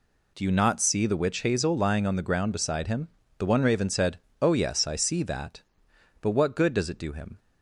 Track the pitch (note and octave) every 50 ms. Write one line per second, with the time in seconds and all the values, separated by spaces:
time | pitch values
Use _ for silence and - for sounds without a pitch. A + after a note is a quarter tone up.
0 | _ _ _ _ _ _ _ - G2 F#2+ F#2 F#2+ G2+ A#2 A2+ - - - - G2+
1 | A2 G#2+ G2+ E2 E2+ F#2 - - - A#2+ B2 B2 C#3 D#3+ E3+ C3 G2+ G2+ G#2 G#2
2 | G2+ G2 F#2+ F#2 F2 - F2+ F2+ G2 G#2+ G2+ - - - D#2+ D#2+ E2 G#2 A2+ B2+
3 | D#3 - _ _ _ _ _ _ G2 F#2 A2 C3 C#3 B2 A#2 G2 G2+ F#2+ - -
4 | F#2 F2+ F2 - _ _ _ _ - E3 E3+ B2 E2+ B1 - - - D#2 D#2 D#2
5 | - - E3 F3 D3 - C#2 C2+ D2 - - - _ _ _ _ _ _ _ _
6 | _ _ _ _ - G#2+ G#2 B2+ D3+ C#3+ B2 - E3 E3+ B2+ G#2 E2+ D#2+ E2+ -
7 | - D#2 C#2+ D2 C#2+ - F2+ - _ _ _ _